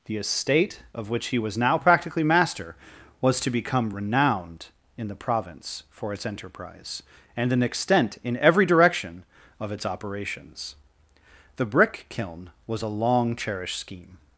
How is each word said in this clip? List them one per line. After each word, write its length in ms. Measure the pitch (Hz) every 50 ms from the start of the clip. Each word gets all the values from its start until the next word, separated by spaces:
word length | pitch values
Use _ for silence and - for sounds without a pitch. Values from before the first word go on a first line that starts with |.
| _
The 120 | - 107
estate 640 | 104 101 - - - - - 135 160 190 - - - - - -
of 160 | - 107 101
which 180 | 117 117 -
he 120 | - - 120
was 180 | 107 107 98
now 200 | 110 120 127 156
practically 480 | 160 - 175 175 165 - 170 - 165 156
master 520 | 151 160 175 170 - - - 87 82 - - - - - - - - _ _
was 180 | - 131 127 -
to 100 | - 139
become 440 | 120 120 107 - - 127 117 110
renowned 720 | 101 101 101 101 117 135 143 139 110 95 87 85 82 80 - - _ _ _ _ _
in 120 | - 113 101
the 60 | 101
province 680 | - - - 117 113 98 90 78 - - - - - - _
for 200 | _ - - 104
its 120 | 101 101 -
enterprise 800 | 117 104 95 - 90 - - 90 87 82 85 98 - - - - _ - - _ _ _
and 160 | 120 120 123
an 100 | 127 123
extent, 560 | 123 117 - - - - 196 180 123 101 - - -
in 120 | 120 117 123
every 280 | - 160 165 196 196
direction, 560 | 160 175 165 170 175 170 - - 87 85 92 - _ _ - - - _ _
of 100 | 110 101
its 160 | 104 101 -
operations. 880 | 104 92 90 - 101 98 101 101 - - - 71 78 - - - - - _ _ _ _ _ _ _ _ _ _ _ - - _ _ _
The 80 | - 127
brick 420 | 104 107 151 214 220 - - - _
kiln 420 | - - 107 90 82 85 92 90 _ _ _
was 160 | - 113 107
a 60 | 113 107
long 480 | 107 104 113 120 127 123 120 117 117
cherished 420 | 117 - 117 101 92 90 - - -
scheme. 400 | - - 98 90 85 87 92 90 _ _ _